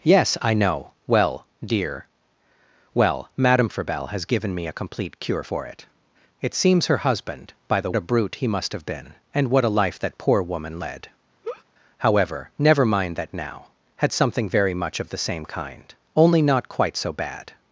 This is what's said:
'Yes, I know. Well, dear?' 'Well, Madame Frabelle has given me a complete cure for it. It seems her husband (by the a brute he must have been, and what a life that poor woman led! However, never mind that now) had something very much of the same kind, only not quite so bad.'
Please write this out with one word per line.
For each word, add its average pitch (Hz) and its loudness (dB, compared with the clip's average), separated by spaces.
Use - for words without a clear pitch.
'Yes, 160 4
I 113 2
know. 90 0
Well, 98 2
dear?' 92 -4
'Well, 87 0
Madame 127 4
Frabelle 76 -6
has 90 -6
given 107 -2
me 87 -4
a 80 -8
complete - -8
cure 85 -4
for 73 -6
it. - -18
It 127 -4
seems 185 2
her 135 2
husband 101 -4
(by 101 0
the 92 -4
a 104 0
brute 104 0
he 123 -2
must 101 -2
have 85 -8
been, 73 -10
and 139 2
what 123 4
a 107 0
life 98 2
that - -6
poor 110 2
woman 82 -6
led! - -10
However, 92 0
never 143 4
mind 95 0
that 82 -8
now) 76 -10
had - 0
something 117 0
very 98 2
much 87 -4
of 87 -8
the 92 -8
same 82 -6
kind, 69 -12
only 165 6
not 139 2
quite 95 0
so - -4
bad.' 73 -8